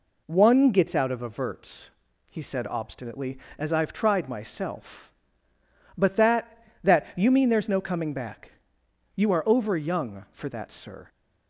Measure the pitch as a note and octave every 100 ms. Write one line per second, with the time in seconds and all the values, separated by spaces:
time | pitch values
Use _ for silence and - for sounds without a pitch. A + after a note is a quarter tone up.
0 | _ _ - E3+ G#3+ B3+ C4+ G3 E3+ D#3+
1 | C3 B2 A#2+ A2 B2 - - - - _
2 | _ _ _ E3 C#3+ C3 A2+ A#2+ A2 -
3 | A#2+ C3 C3 C3+ - - D3+ D#3+ D#3 -
4 | A3 G3 C3 A2+ A2 - D#3 G2+ - -
5 | - _ _ _ _ _ _ _ _ -
6 | F#3+ G3 A3 A#3 - - _ _ E3+ E3
7 | - - G#3+ C4 B3+ A3+ G#3+ F#3+ F#3+ E3+
8 | D#3+ C3+ A2+ - - _ _ _ _ _
9 | _ - G#3 F3 F3+ B3 G#3+ F3 D3+ F3
10 | B2 G2 F#2+ - C#3 A#2 - - - E2
11 | D#2 _ _ _